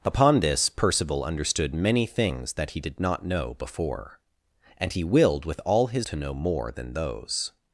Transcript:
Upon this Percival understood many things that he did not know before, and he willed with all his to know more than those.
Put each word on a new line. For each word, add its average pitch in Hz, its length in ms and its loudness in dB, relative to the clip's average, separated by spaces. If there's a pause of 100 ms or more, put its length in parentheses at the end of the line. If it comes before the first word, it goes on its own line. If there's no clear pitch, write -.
Upon 135 360 6
this 73 300 2
Percival 73 540 0
understood 76 520 -2
many 110 320 2
things 67 460 -2
that 76 180 -4
he - 80 -6
did 73 200 -8
not 90 240 -2
know 80 300 -2
before, - 680 -6 (580)
and 90 140 -4
he 90 120 -2
willed 90 420 4
with 78 180 -4
all 113 240 4
his 117 200 -4
to - 140 -6
know 69 180 -4
more 69 380 -2
than 62 220 -10
those. - 580 -6 (220)